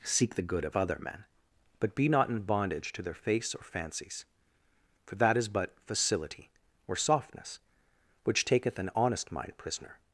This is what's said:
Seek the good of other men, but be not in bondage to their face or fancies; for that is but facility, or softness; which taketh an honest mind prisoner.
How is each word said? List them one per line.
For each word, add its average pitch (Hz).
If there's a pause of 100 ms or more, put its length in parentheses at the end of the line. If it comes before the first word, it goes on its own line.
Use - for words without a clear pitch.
Seek -
the -
good 87
of 76
other 92
men, - (540)
but 107
be 143
not 143
in 113
bondage 95
to -
their 87
face -
or -
fancies; - (800)
for -
that 113
is 117
but 98 (100)
facility, - (380)
or 92
softness; - (640)
which -
taketh 123
an 95
honest 117
mind 71
prisoner. - (140)